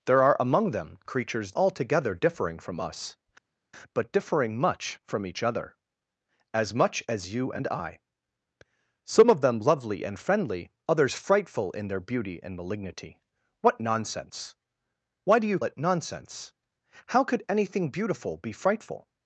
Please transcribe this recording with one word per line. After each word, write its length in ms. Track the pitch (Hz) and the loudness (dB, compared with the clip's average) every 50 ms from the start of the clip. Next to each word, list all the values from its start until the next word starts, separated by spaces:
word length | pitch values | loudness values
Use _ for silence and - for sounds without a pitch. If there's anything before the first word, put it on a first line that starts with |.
| _ | _
There 160 | - 131 131 131 | 4 6 6 6
are 120 | 139 143 - | 6 6 4
among 320 | 123 123 143 185 226 190 | 2 2 2 2 2 0
them 260 | 107 95 80 82 92 - _ | -2 -4 -6 -8 -14 -20 _
creatures 500 | - - 131 117 - - 117 107 95 - | -6 -4 -4 -4 -2 -4 -6 -6 -4 -2
altogether 600 | - 185 190 185 - 135 107 139 170 139 113 92 | 0 0 0 0 -2 -2 0 0 0 0 0 -2
differing 460 | 87 - 170 170 - 98 85 82 82 | 0 0 0 0 0 -4 -4 -4 -6
from 200 | - - 90 80 | -10 -10 -6 -6
us, 380 | - 80 - - - - - _ _ _ _ - _ _ _ _ _ _ - - - _ _ | -6 -6 -8 -10 -14 -14 -16 _ _ _ _ -20 _ _ _ _ _ _ -20 -20 -20 _ _
but 160 | 123 113 - | -4 -4 0
differing 480 | - 196 - - - 156 127 110 107 117 | -2 -2 0 2 0 0 0 0 0 0
much 400 | 156 180 104 - - - - - _ | 0 0 0 -2 -8 -12 -12 -12 _
from 180 | - - 110 98 | -6 -4 -4 -4
each 160 | 92 87 - | -4 -6 -2
other," 360 | 113 120 117 95 - - _ _ _ _ _ _ _ _ _ _ _ _ _ _ _ _ - | -2 -2 -2 -2 -8 -8 _ _ _ _ _ _ _ _ _ _ _ _ _ _ _ _ -2
"As 200 | 110 110 104 107 | -2 -2 0 2
much 260 | 123 165 202 - - - | 2 2 2 2 -4 -4
as 260 | - 120 104 90 92 | -4 -6 -6 -6 -6
you 200 | 104 123 131 120 | -6 -4 -4 -4
and 160 | - - - - | -6 -6 -6 -4
I?"" 320 | - - 87 80 87 _ _ _ _ _ _ _ _ _ _ _ _ _ - _ _ _ _ _ _ _ _ | -6 -6 -6 -10 -12 _ _ _ _ _ _ _ _ _ _ _ _ _ -20 _ _ _ _ _ _ _ _
some 260 | - - - 226 240 | 4 8 8 10 10
of 100 | 214 147 | 8 6
them 200 | 131 131 117 113 | 4 2 2 4
lovely 420 | 104 143 165 147 120 110 101 - | 2 2 2 2 0 -6 -6 -4
and 160 | - 101 101 - | -6 -8 -8 -6
friendly, 540 | - - 190 220 185 110 98 90 90 - _ _ _ - | 0 0 0 0 0 -2 -4 -6 -6 -12 _ _ _ 0
others 260 | 165 156 143 123 - | 4 4 4 2 2
frightful 560 | - - - 196 208 185 - - 123 104 87 | -6 2 2 2 2 2 -2 -6 -4 -4 -4
in 140 | - 104 104 | -6 -6 -6
their 140 | 98 98 95 | -4 -6 -6
beauty 420 | 90 - 123 123 104 95 87 - | -4 -4 -4 -4 -4 -6 -10 -10
and 140 | - 92 92 | -10 -12 -10
malignity," 640 | 90 90 92 104 101 98 90 85 - - 80 - _ _ _ _ _ _ _ _ _ | -10 -6 -6 -6 -6 -6 -10 -10 -12 -16 -16 -18 _ _ _ _ _ _ _ _ _
"What 180 | - 240 - - | 2 2 2 2
nonsense!" 800 | 113 113 113 113 107 - - - - - - - - - _ _ _ _ _ _ _ _ _ _ _ _ _ _ | -2 0 0 0 -2 -6 -8 -10 -10 -10 -14 -14 -14 -14 _ _ _ _ _ _ _ _ _ _ _ _ _ _
"Why 160 | _ 185 214 240 | _ 4 4 4
do 80 | 220 | 4
you 140 | 214 202 156 117 | 0 -2 -2 -2
it 140 | - - | -4 -4
nonsense?" 760 | - 143 180 185 165 - - 92 73 - - - - - - _ _ _ _ _ _ _ _ _ - _ | -2 0 0 0 0 -2 -6 -12 -12 -14 -16 -16 -18 -18 -18 _ _ _ _ _ _ _ _ _ -20 _
"How 160 | - - 247 269 | 0 2 2 2
could 200 | - 254 208 - | 2 -2 -2 -2
anything 420 | - 196 214 208 180 - 202 180 139 | -2 0 0 0 0 -2 -2 -2 -2
beautiful 460 | 113 160 208 - 165 - - 95 - | -2 -4 -2 -2 -4 -4 -4 -8 -8
be 160 | - - 113 | -6 -8 -10
frightful?" 560 | 104 - - 185 214 214 - - - 50 _ _ _ _ _ | -10 0 0 0 0 0 -6 -12 -12 -12 _ _ _ _ _